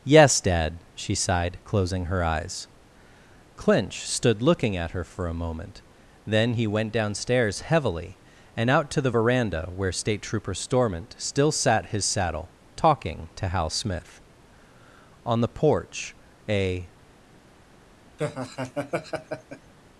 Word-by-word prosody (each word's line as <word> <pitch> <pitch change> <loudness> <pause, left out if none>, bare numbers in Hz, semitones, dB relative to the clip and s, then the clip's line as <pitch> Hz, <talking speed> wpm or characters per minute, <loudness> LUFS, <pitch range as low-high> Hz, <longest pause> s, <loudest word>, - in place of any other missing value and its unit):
"Yes, 145 -1 +10
dad," 85 -2 0
she - - -4
sighed, 90 0 0
closing 95 -3 -1
her 90 +1 -1
eyes. 80 -2 -3 0.9
Clinch - - +2
stood 115 -2 +2
looking 130 - +3
at 85 -1 -4
her 90 -2 -5
for 90 +2 -7
a 85 - -5
moment, 85 -1 -9 0.4
then 110 +3 +2
he 115 -1 0
went 110 +1 -1
downstairs 110 0 +1
heavily, 135 - -1 0.4
and 115 +2 +1
out 150 +1 +4
to 155 - +1
the 130 -3 +1
veranda 115 -7 +1
where 95 0 -2
State 105 +3 -2
Trooper 100 -3 -5
Stormont 95 -1 -1
still 145 +2 +2
sat 110 - +3
his 100 -2 -2
saddle, - - -1 0.2
talking 80 - +1
to 95 - -4
Hal 85 -4 -2
Smith. - - -4 1.0
On 115 0 +1
the 115 - +2
porch - - 0 0.3
a 95 -4 -1
100 Hz, 125 wpm, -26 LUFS, 90-120 Hz, 1.0 s, Yes